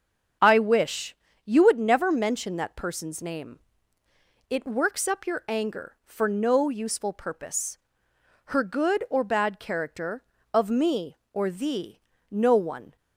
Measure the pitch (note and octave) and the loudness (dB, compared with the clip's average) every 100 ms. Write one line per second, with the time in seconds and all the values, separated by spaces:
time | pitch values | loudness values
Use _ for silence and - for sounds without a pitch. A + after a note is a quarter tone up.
0 | _ _ _ _ G3+ A3 G#3+ A3+ D3+ - | _ _ _ _ 6 6 4 2 2 -6
1 | - _ _ _ - B3 G4+ B3 A3 B3+ | -10 _ _ _ 2 6 8 6 4 4
2 | F#4 D4 G#3+ A#3 G3+ F3 D#3 - F3+ - | 4 0 0 -2 -4 -4 -6 -6 -8 -8
3 | D#3+ D#3 E3+ E3 B2 B2 _ _ _ _ | -10 -10 -8 -10 -12 -18 _ _ _ _
4 | _ _ _ _ _ B3+ C4 A3 F4+ - | _ _ _ _ _ -6 -2 -2 -2 -2
5 | F#4+ G4 - F4 - A3 G#3+ - - _ | -4 -4 -4 -6 -4 -4 -4 -8 -16 _
6 | _ - A3 G3+ A3+ C4 D4 A3 A3 - | _ -4 -2 0 2 2 2 -2 -6 -4
7 | G#3 - - E3 - - - - _ _ | -6 -6 -10 -10 -8 -8 -8 -12 _ _
8 | _ _ _ _ - C#4 G3+ B3+ D#4+ G4+ | _ _ _ _ -4 -4 -2 -2 0 0
9 | B4 C4 G#3 G#3+ G#3 G3 - E3+ D#3 - | -2 -2 0 0 -2 -4 -8 -6 -6 -8
10 | E3+ A#3+ _ _ _ A3 G#3 A#3+ E4 B3 | -8 -8 _ _ _ 0 2 0 0 0
11 | D#3+ _ _ G3+ G3 F3+ C#4+ A#3+ A2+ - | -6 _ _ -4 -4 -4 -4 -4 -8 -16
12 | _ _ _ G3+ A#3+ A#3 E3 C3 - _ | _ _ _ 0 4 4 2 -10 -14 _
13 | _ | _